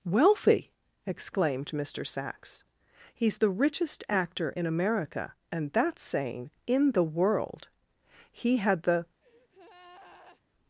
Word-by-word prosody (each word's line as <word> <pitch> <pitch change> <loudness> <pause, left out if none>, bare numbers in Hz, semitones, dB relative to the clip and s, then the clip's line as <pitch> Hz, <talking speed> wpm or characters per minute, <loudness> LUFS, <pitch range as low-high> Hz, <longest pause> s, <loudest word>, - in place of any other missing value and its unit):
"Wealthy!" 295 - +5 0.3
exclaimed 145 -6 -2
Mister 145 -1 -4
Sachs. - - -7 0.5
"He's 225 -3 0
the 215 -2 +3
richest 295 - 0
actor 180 -5 0
in 175 -1 -2
America, 175 +1 -1 0.2
and 155 -4 -4
that's 325 +9 +1
saying 125 0 -3 0.2
in 270 +3 +4
the 180 -8 +3
world. 175 +7 -1 0.6
He 245 +1 +1
had 195 -6 +1
the 170 -1 +2
185 Hz, 105 wpm, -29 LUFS, 160-235 Hz, 0.6 s, Wealthy